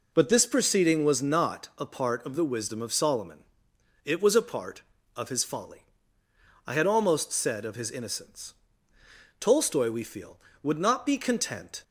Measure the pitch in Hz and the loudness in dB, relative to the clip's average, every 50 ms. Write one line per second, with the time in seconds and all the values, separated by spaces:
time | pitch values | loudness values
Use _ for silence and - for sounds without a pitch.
0 | _ _ _ 165 151 - 220 240 - - - 262 - - - 196 180 160 160 156 | _ _ _ 2 4 6 4 4 4 4 2 0 2 2 2 4 4 4 4 4
1 | 147 147 143 117 143 143 151 170 160 110 92 - - - _ - 147 - - - | 2 2 2 2 0 0 2 2 2 0 -2 -8 -14 -20 _ -10 -10 -10 -4 -4
2 | 135 123 117 123 - 151 131 156 170 143 123 113 104 98 110 107 117 110 - - | -2 -2 -2 -4 -6 -8 -4 -2 -2 -2 -2 -4 -4 -6 -6 -8 -6 -4 -2 0
3 | 160 151 139 113 98 82 78 73 - _ _ _ _ _ _ _ _ _ _ _ | 2 2 0 0 -4 -10 -16 -20 -20 _ _ _ _ _ _ _ _ _ _ _
4 | _ 139 156 175 196 208 196 233 - - - 117 92 95 92 - - _ _ _ | _ -4 -2 2 4 4 4 4 2 2 -8 -8 -8 -8 -14 -16 -20 _ _ _
5 | _ _ _ 120 117 - 131 120 - - 143 120 92 - - - _ _ _ _ | _ _ _ -10 -6 -4 -4 -4 -4 -4 -6 -10 -10 -14 -20 -20 _ _ _ _
6 | _ _ _ _ _ _ _ _ _ _ _ _ _ - 123 156 160 190 214 226 | _ _ _ _ _ _ _ _ _ _ _ _ _ -2 0 2 2 4 4 4
7 | 214 190 160 143 - - - - - 143 117 104 104 110 104 120 117 107 - 131 | 4 4 2 2 0 -4 -4 -2 -2 -2 -2 -2 -6 -8 -8 -6 -8 -8 -6 -8
8 | 117 101 - - - - _ - - - _ _ _ _ _ _ _ _ _ _ | -8 -6 -8 -8 -10 -14 _ -18 -18 -18 _ _ _ _ _ _ _ _ _ _
9 | - - - - - _ _ _ - 196 262 311 - - - 147 123 113 113 117 | -20 -20 -20 -20 -20 _ _ _ 4 4 4 6 4 0 0 0 0 0 -2 -4
10 | 107 - - 107 90 - - _ _ - _ _ - 143 156 151 180 220 254 254 | -8 -8 -12 -14 -14 -14 -20 _ _ -20 _ _ -2 -2 -2 2 2 2 0 2
11 | - 285 285 269 - - 240 226 - - 117 98 98 - - - - _ | 0 -2 -2 0 0 -2 0 0 -2 -6 -6 -10 -10 -14 -18 -18 -18 _